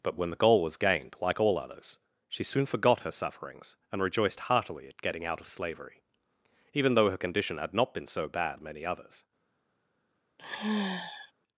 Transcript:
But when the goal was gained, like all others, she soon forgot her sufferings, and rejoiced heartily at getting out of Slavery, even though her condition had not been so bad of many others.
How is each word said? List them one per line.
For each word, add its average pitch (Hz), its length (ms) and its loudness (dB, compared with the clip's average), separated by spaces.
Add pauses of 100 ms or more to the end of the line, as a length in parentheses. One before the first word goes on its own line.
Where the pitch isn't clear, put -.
But - 140 -4
when 85 140 -2
the 85 40 -6
goal 113 260 8
was 80 160 -2
gained, 82 440 2
like 90 180 0
all 104 200 4
others, - 380 -12 (300)
she - 160 -8
soon 139 220 -2
forgot 123 360 4
her 113 100 -6
sufferings, - 640 -8 (160)
and 101 100 -2
rejoiced 95 400 0
heartily 90 460 -2
at - 140 -18
getting 82 240 -4
out 82 160 -4
of - 60 -16
Slavery, 76 540 -8 (720)
even 135 220 4
though 107 140 8
her 92 80 -2
condition 90 400 -2
had 82 160 -6
not 110 200 2
been 73 140 -8
so 80 200 -4
bad 76 320 -4
of 67 80 -16
many 76 240 -10
others. - 400 -8 (2250)